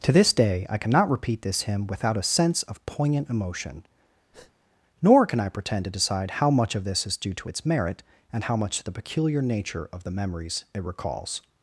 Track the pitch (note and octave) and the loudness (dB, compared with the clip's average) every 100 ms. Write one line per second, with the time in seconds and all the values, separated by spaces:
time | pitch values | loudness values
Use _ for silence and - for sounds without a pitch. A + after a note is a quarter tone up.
0 | - D3 G3+ - A2 F#2 F#2+ G#2+ A2 D3 | 6 6 6 4 4 2 -4 -4 2 4
1 | G3+ C3 - A2 G2 F#2 - G2+ G2+ G2 | 4 0 -2 -4 -2 -4 -2 -4 -4 -2
2 | A2+ G#2+ - - E3+ E3+ - - - - | -2 0 0 2 2 2 -4 -10 -10 -2
3 | D3 D3 C#3+ A#2 F#2 F2+ - - - _ | 0 0 -2 -2 -2 -6 -10 -12 -18 _
4 | _ _ _ - - _ _ _ _ _ | _ _ _ -20 -20 _ _ _ _ _
5 | F3+ C4+ A3+ A#2+ G2 - - G#2 F#2 F#2+ | 8 8 8 2 -2 -4 -2 -2 -2 -2
6 | - F#2+ F#2+ - D3 C3+ A2+ G#2+ G2 F#2 | 0 0 -2 2 4 4 2 -2 -2 -4
7 | G2+ - G2+ F2+ - - D#3 D#3+ F2 - | -4 -6 -6 -6 -8 -6 -2 0 0 -4
8 | _ _ _ A#2 - A2+ G2+ - - F2 | _ _ _ -6 -2 -2 -2 -4 -8 -10
9 | - - D#3 D3 B2+ A2 G2 - D#2 F#2 | -6 -2 0 0 0 -2 -4 -8 -8 -10
10 | - F#2+ G2 E2+ E2 - - G#2 F2 - | -6 -4 -4 -4 -6 -8 -8 -8 -8 -6
11 | E2 A1 G1+ - _ _ | -6 -6 -8 -12 _ _